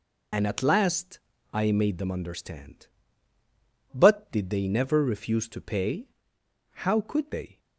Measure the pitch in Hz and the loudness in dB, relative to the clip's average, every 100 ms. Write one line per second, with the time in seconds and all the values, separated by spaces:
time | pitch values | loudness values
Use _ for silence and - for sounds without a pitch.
0 | _ _ _ 104 104 - 131 190 196 - | _ _ _ -2 -2 0 2 4 2 -2
1 | - - _ _ _ 107 110 104 104 87 | -8 -20 _ _ _ -2 2 2 2 0
2 | 92 90 87 85 - 76 69 - - _ | -4 -4 -6 -10 -12 -12 -14 -20 -20 _
3 | _ _ _ _ _ _ _ _ _ 123 | _ _ _ _ _ _ _ _ _ 6
4 | 185 208 - 107 92 101 98 107 135 151 | 6 6 -4 -4 -2 -2 0 0 2 2
5 | 139 104 - 113 - - - 101 95 170 | 2 -2 0 -2 -2 -12 -6 -2 -2 -4
6 | 269 _ _ _ _ _ _ - 180 220 | -10 _ _ _ _ _ _ -6 -2 -2
7 | 220 302 285 80 73 - _ | 0 -4 -4 -8 -10 -18 _